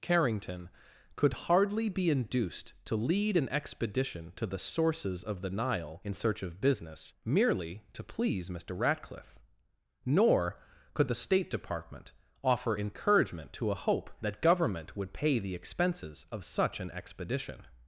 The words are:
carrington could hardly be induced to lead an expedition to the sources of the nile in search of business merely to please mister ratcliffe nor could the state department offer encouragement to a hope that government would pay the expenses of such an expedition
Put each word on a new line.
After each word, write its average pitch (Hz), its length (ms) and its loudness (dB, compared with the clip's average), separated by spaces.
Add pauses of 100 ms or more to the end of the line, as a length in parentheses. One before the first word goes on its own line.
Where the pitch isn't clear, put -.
carrington 107 680 0 (460)
could 139 180 4
hardly 202 540 4
be 180 220 2
induced 123 640 0 (120)
to - 100 0
lead 190 420 2
an 139 120 2
expedition 107 840 -4
to 110 120 -2
the 95 100 -4
sources 101 680 0
of 95 180 -4
the 95 80 -2
nile 92 540 -2
in 101 100 -4
search 107 280 0
of 90 200 -6
business 107 520 -2 (100)
merely 110 600 0 (100)
to 107 100 -8
please 107 460 -2
mister 90 240 -6
ratcliffe - 680 -4 (640)
nor 127 560 4 (360)
could 135 120 4
the 120 80 0
state - 360 0
department - 640 -6 (300)
offer 120 340 2
encouragement 104 760 2
to 107 200 0
a 95 100 -2
hope 151 300 0 (100)
that 107 200 -2
government 151 540 2
would 98 160 -4
pay 147 280 0
the 95 160 -2
expenses - 760 -2
of 104 140 -6
such - 340 0
an 92 120 -4
expedition 90 760 -6 (200)